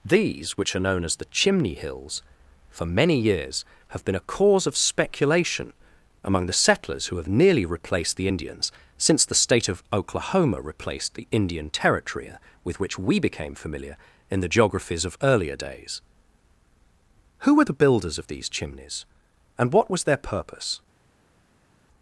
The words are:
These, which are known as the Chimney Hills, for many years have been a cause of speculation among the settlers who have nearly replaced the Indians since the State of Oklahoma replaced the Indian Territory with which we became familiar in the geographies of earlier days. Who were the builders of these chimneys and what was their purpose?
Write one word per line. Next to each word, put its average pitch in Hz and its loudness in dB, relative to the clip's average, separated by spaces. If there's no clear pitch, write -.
These, 120 0
which - -2
are 95 0
known 92 2
as 80 -2
the - -10
Chimney 165 2
Hills, 69 -10
for - -6
many 127 2
years 92 0
have - -10
been 98 0
a - -6
cause 196 4
of 143 -2
speculation 151 0
among 95 0
the 87 -4
settlers - 0
who - -6
have 85 -6
nearly 120 4
replaced 82 -4
the 92 -2
Indians 85 -4
since - 4
the - -4
State - 2
of 92 -4
Oklahoma 104 0
replaced - -8
the - -12
Indian 87 0
Territory - -2
with 87 -6
which 95 -4
we 120 2
became 73 -4
familiar 71 -10
in 98 0
the 87 -2
geographies 92 0
of 85 -8
earlier 95 2
days. - -12
Who 285 4
were 294 6
the 185 0
builders 107 2
of 73 -10
these 69 -10
chimneys - -10
and 120 2
what 214 4
was 180 -4
their 143 2
purpose? - -8